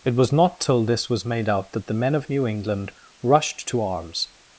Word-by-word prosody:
It 130 -2 0
was 130 0 +4
not 175 +3 +4
till 125 -5 +3
this 115 +2 0
was 120 -1 -1
made 115 -2 -2
out 95 -2 -1
that 115 -4 -5
the - - -5
men 125 +7 +1
of 150 +1 -3
New 140 -2 0
England 105 -2 -4 0.3
rushed 150 +4 +2
to 120 -3 0
arms. 85 -5 -3
120 Hz, 225 wpm, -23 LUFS, 105-135 Hz, 0.3 s, was